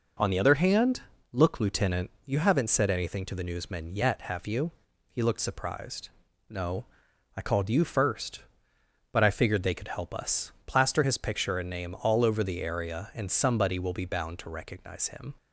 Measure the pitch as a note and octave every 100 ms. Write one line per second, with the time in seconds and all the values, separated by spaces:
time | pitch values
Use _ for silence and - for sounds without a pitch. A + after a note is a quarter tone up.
0 | _ - G2+ F#2 A#2 C#3+ F#3 G3+ B3 B3
1 | - _ _ A#2+ B2 - G#2 - G2 F2+
2 | F2+ _ - C#3+ F#3 D#3+ A2+ - G2+ F2+
3 | F2 G2+ F#2+ F2+ F2 F2 - F2+ E2 F#2+
4 | B2+ G#2+ - G#2 - A2+ E3 - _ _
5 | _ - A2+ G#2+ - - F2+ F#2 - -
6 | - _ _ _ _ G#2+ F2 F#2+ - _
7 | _ _ _ - - G#2 G2 B2+ E3+ -
8 | C#3 A2 - - - _ _ _ _ _
9 | _ A2+ G#2+ - A#2 G#2 F#2+ F2 - -
10 | F2+ - - - - - - C3 C3 -
11 | C#3 - - G#2+ - F2+ F2+ F2+ F2 F2
12 | A2+ A2+ A#2 G#2+ F#2+ F2 E2+ E2+ E2 E2
13 | G2+ A2 G2 - C3 A#2 G2 F#2 F2+ F2+
14 | F#2 F2+ E2 E2+ E2 D#2+ - F#2 F2 E2+
15 | - - B2+ - _